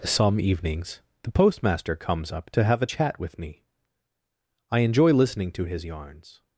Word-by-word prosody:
Some 105 -3 +3
evenings 85 -3 -3 0.2
the 115 - -9
postmaster 165 - +2
comes 80 -2 -5
up 80 +2 -10
to 115 - +2
have 120 +3 +2
a 130 - +1
chat 155 +2 -3
with 90 -2 -9
me. 80 -3 -13 1.1
I 115 - +2
enjoy 135 +8 +5
listening 125 -9 +1
to 90 - -5
his 85 -2 -7
yarns. 75 -2 -15
95 Hz, 165 wpm, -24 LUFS, 85-120 Hz, 1.1 s, enjoy